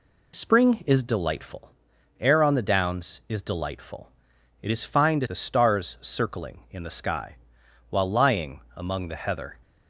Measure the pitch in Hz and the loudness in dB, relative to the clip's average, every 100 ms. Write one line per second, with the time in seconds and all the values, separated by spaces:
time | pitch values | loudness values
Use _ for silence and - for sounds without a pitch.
0 | _ _ _ - - 226 247 220 - 135 | _ _ _ -8 4 6 6 2 2 2
1 | 120 110 80 78 - - - _ _ _ | 4 0 0 -4 -8 -16 -18 _ _ _
2 | _ _ 123 160 151 143 104 98 90 90 | _ _ 4 4 4 2 2 2 2 -2
3 | - - _ 107 - 87 73 69 - - | -6 -8 _ -6 -2 -4 -4 -8 -12 -16
4 | - _ _ _ _ _ 101 110 - 147 | -16 _ _ _ _ _ -4 -2 0 2
5 | 156 151 131 - - 123 120 101 87 - | 2 2 -2 -4 -2 2 4 2 -2 -8
6 | - - 117 92 73 - - 95 82 - | -6 -2 -2 -4 -12 -14 -14 -12 -4 -4
7 | - 78 52 - _ _ _ _ _ 101 | -2 -4 -6 -18 _ _ _ _ _ 0
8 | 95 107 135 101 73 65 - - 90 95 | 0 2 2 2 -4 -12 -18 -10 -6 -4
9 | 87 82 - 80 - - _ _ | -6 -6 -6 -6 -8 -16 _ _